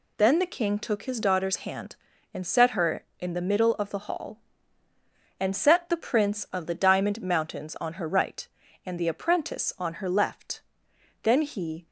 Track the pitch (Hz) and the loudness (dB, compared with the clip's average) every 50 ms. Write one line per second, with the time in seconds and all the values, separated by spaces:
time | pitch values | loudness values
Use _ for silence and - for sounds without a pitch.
0 | _ _ _ - 208 233 294 339 370 349 - - 233 202 208 208 - - 214 208 | _ _ _ 4 4 6 6 4 2 -2 -2 -2 0 0 0 -2 -2 -4 -4 -4
1 | - - 254 233 208 202 190 185 190 190 190 - - 196 139 123 - 208 - _ | -4 -6 -6 -2 0 0 2 2 0 -2 -4 -6 -8 -8 -8 -8 -10 -12 -14 _
2 | _ _ _ _ _ _ - 185 180 - - 247 240 240 - 185 170 165 - - | _ _ _ _ _ _ -10 -8 -6 -2 4 4 4 4 4 0 0 0 0 -4
3 | _ _ _ _ 175 180 170 175 175 185 202 202 226 233 226 - 208 196 - 190 | _ _ _ _ -6 -4 -4 -2 0 0 2 4 4 2 2 0 -4 -4 -4 -6
4 | - - - - - - 220 _ _ _ _ _ _ _ _ _ _ _ _ _ | -4 -6 -6 -6 -6 -12 -12 _ _ _ _ _ _ _ _ _ _ _ _ _
5 | _ _ _ _ _ _ _ _ 196 190 190 - - 285 320 359 - _ 349 330 | _ _ _ _ _ _ _ _ -2 -2 -2 2 4 4 4 4 4 _ -4 -4
6 | - - - 226 208 202 208 - - _ - 180 160 170 175 175 196 190 190 190 | -2 0 2 2 2 2 -2 -6 -8 _ -8 -8 -4 -6 -2 2 4 4 6 6
7 | 196 202 202 208 - 185 180 165 156 156 - 143 143 160 - - 160 160 160 170 | 2 0 -2 -2 -2 0 0 0 0 -2 -8 -10 -10 -10 -10 -8 -8 -8 -6 -6
8 | 165 156 175 190 - - - - - _ _ _ _ _ _ _ _ 180 180 175 | -6 0 0 0 0 0 -6 -14 -16 _ _ _ _ _ _ _ _ -8 -4 -2
9 | 175 165 160 - - 330 349 359 - - - - - - - - 180 170 180 - | -2 -2 -2 -2 0 2 2 2 0 -4 -8 -6 -6 -8 -6 -4 -6 -6 -4 -4
10 | 202 180 180 208 180 113 - _ - - - - _ _ _ _ _ _ _ _ | -4 0 2 2 2 0 -2 _ -14 -14 -14 -14 _ _ _ _ _ _ _ _
11 | _ _ _ _ - 220 240 294 311 285 - - 175 160 156 165 175 _ | _ _ _ _ 2 2 4 4 2 -2 -4 -6 -4 -4 -6 -8 -10 _